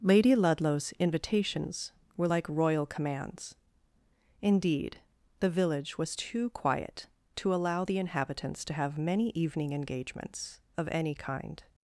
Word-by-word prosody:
Lady 210 +7 +9
Ludlow's 155 - +3
invitations 180 +4 0 0.3
were 175 0 +3
like 170 0 +2
royal 155 -1 +2
commands. 145 -2 -5 0.8
Indeed, 185 -8 +2 0.4
the 190 - +5
village 165 -5 0
was 160 0 -1
too 240 0 -2
quiet - - -2 0.3
to 190 - +1
allow 175 0 +1
the 190 +1 0
inhabitants 140 -7 -3
to 160 - -5
have 145 0 -2
many 190 +9 +1
evening 160 -4 -1
engagements 135 -3 -6 0.2
of 170 -1 -2
any 155 -2 0
kind. 135 -1 -7
165 Hz, 125 wpm, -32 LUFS, 145-185 Hz, 0.8 s, Lady